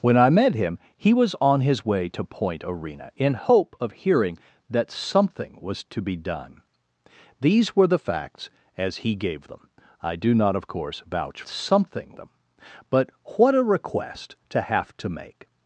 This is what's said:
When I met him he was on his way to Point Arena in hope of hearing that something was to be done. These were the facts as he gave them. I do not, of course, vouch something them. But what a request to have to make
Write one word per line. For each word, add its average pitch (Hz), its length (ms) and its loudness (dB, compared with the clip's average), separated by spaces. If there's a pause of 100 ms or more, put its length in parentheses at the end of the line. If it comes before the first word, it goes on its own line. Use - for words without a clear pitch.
When 123 160 4
I 127 140 6
met 208 240 4
him 87 240 -4 (180)
he 214 160 4
was 240 260 2
on 139 220 2
his 135 240 0
way 95 240 0
to 98 140 -8
Point 87 440 -6
Arena 78 520 -10
in 139 160 0
hope 190 480 2
of 117 100 -6
hearing 110 460 0 (320)
that 117 200 -2
something - 720 -2
was 92 240 -8
to - 160 -8
be 92 160 -4
done. 82 460 -10 (800)
These 196 340 2
were 190 120 6
the 160 100 2
facts - 520 -8 (280)
as 95 200 -4
he 113 160 -2
gave 90 340 -6
them. - 220 -20 (320)
I 85 140 -4
do 113 180 2
not, 104 220 4
of - 120 -6
course, 76 380 -8
vouch 78 400 -8
something - 720 -2
them. - 140 -18 (600)
But 131 200 2 (260)
what 262 180 6
a 262 80 2
request - 760 -4 (140)
to 110 120 0
have - 360 -2
to 101 100 -6
make - 400 -12 (160)